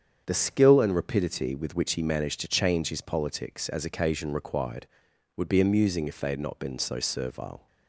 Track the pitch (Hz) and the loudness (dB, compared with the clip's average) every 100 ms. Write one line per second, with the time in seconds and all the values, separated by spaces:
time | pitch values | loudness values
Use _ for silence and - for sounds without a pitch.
0 | _ _ - - - - 135 139 110 87 | _ _ -4 -4 -2 6 8 8 6 2
1 | - 104 87 - 65 67 78 85 80 - | 2 0 0 -2 -4 -4 -4 -2 -2 -2
2 | 80 78 73 - - - 95 85 78 78 | 0 0 -2 -4 -4 0 2 2 0 -6
3 | - 82 73 - - - - 80 80 - | -4 -2 -2 -6 -10 -8 -6 -6 -6 -2
4 | 82 78 76 73 - 73 64 58 - _ | 0 0 -2 -4 -4 -4 -4 -8 -14 _
5 | _ _ _ - 85 92 95 104 104 87 | _ _ _ -8 2 4 4 4 2 0
6 | 76 - 71 69 73 - 69 64 - 64 | -4 -4 -4 -4 -6 -6 -10 -6 -6 -4
7 | - 65 64 - 50 50 _ _ | -4 -4 -6 -6 -12 -12 _ _